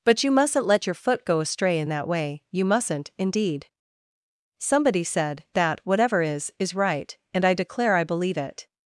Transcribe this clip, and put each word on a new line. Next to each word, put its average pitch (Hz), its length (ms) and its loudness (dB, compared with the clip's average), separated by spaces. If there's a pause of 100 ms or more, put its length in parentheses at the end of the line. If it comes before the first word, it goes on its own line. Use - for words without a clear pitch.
"But 233 200 4
you 277 80 2
mustn't 277 340 2
let 208 220 2
your 185 60 -2
foot - 320 -2
go 165 140 2
astray 175 380 0
in 151 120 -2
that 151 180 -4
way; 151 440 -4
you 185 140 -2
mustn't, 190 520 0
indeed. 190 500 -2 (920)
Somebody 269 440 2
said, 151 400 -4 (100)
that 165 300 0
whatever 202 380 2
is, 151 380 -4
is 180 160 -4
right, 190 420 -2 (160)
and 185 120 0
I 185 80 4
declare 190 420 0
I 170 80 2
believe 175 340 -2
it." - 300 -10 (180)